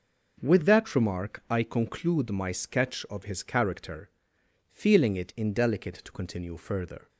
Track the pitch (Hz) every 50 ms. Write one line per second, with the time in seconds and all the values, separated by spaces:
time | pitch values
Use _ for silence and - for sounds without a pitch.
0 | _ _ _ _ _ _ _ _ - 131 175 185 151 185 214 220 220 - - 135
1 | 113 104 95 90 98 101 - - _ _ 117 117 113 - - 120 113 - - -
2 | - 170 175 156 127 107 101 95 95 92 92 - - - - 131 131 - - -
3 | - - 104 98 - 98 95 - - - - 123 113 98 85 - - - 80 78
4 | 104 _ _ _ _ _ _ _ _ _ _ _ _ _ _ - - 208 214 185
5 | 139 110 95 92 92 - _ - 110 107 101 117 120 120 107 95 - 95 87 -
6 | _ - _ - 92 - - 90 87 85 85 80 - - 104 95 90 80 - -
7 | - _ _